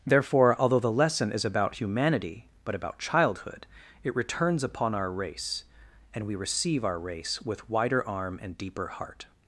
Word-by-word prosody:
Therefore, 135 -3 +6
although 130 -1 +5
the 120 -2 +1
lesson 150 -3 +3
is 110 +1 -1
about 105 -2 0
humanity, 115 - -1 0.2
but - - -4
about - - -7
childhood, - - +1 0.4
it - - -3
returns 170 -3 +1
upon 115 -3 -1
our 95 -2 -2
race, 95 +1 -5 0.5
and 110 -2 -6
we 105 0 -4
receive 125 - 0
our 90 -2 -1
race 85 -1 -5
with - - -7
wider 120 +3 +1
arm 95 -3 -5
and 90 -5 -11
deeper 95 -2 -7
heart. - - -11
110 Hz, 165 wpm, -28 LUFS, 95-130 Hz, 0.5 s, Therefore